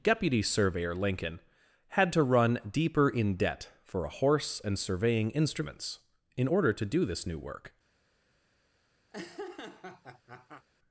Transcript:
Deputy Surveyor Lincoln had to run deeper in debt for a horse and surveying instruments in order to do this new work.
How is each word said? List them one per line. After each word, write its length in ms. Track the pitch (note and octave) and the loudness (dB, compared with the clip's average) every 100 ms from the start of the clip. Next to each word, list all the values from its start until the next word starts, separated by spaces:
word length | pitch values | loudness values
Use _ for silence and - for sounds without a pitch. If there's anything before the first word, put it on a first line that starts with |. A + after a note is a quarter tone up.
Deputy 380 | - A3 F3+ B2 | 2 2 2 2
Surveyor 540 | G2 - G2 F2 E2+ | 2 2 2 2 -4
Lincoln 440 | F2+ G2+ F#2 E2+ E2 _ _ _ _ _ | -2 -2 -2 -6 -8 _ _ _ _ _
had 220 | - F#3 | 0 2
to 100 | E3+ | 2
run 480 | C3 B2 A#2 A#2+ G#2 | 4 6 6 2 -2
deeper 380 | C#3 D#3+ D3 C#3+ | -2 0 4 2
in 260 | A#2+ G#2 F#2 | 4 0 2
debt 340 | F#2+ C#2+ - _ | 0 -2 -14 _
for 220 | - F#2+ D2 | -8 -6 -6
a 40 | |
horse 520 | - C3+ D3 - - | 0 2 2 0 -6
and 180 | G#2 G2 | -4 -4
surveying 500 | - F2+ A#2 A2+ A2 | -2 0 2 2 0
instruments 680 | C#3+ D3+ - D3 - - - _ _ _ - | 0 -2 -2 -8 -10 -14 -14 _ _ _ -4
in 100 | C3 | 0
order 260 | F#3 D3 | 4 2
to 140 | G2+ G#2 | 0 -2
do 180 | D#3 | 0
this 220 | C#3 E2 - | 0 -4 -6
new 140 | D#2 | -8
work. 340 | C2+ - - _ _ _ _ _ _ _ _ _ _ _ _ _ _ D4+ E4+ - G4 E4 A#3 - F#3 E3 C3+ A#2 _ A#2+ _ D3 _ _ _ | -10 -14 -18 _ _ _ _ _ _ _ _ _ _ _ _ _ _ -16 -14 -12 -12 -12 -16 -16 -18 -18 -20 -20 _ -20 _ -20 _ _ _